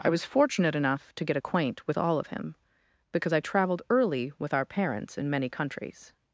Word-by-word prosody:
I - - +5
was 170 +1 +1
fortunate 260 - +4
enough 140 -1 0
to 170 - -4
get 155 -3 0
acquaint 140 0 -1
with 155 - -1
all 170 -2 +2
of - - -4
him, 80 0 -8 0.6
because 170 -1 0
I 155 - +5
traveled 180 +1 +1
early 165 - +3
with 150 0 -4
our 135 0 +3
parents 195 +5 -3
in 145 - -2
many 140 -3 0
countries. 150 0 -7
155 Hz, 200 wpm, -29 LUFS, 140-180 Hz, 0.6 s, I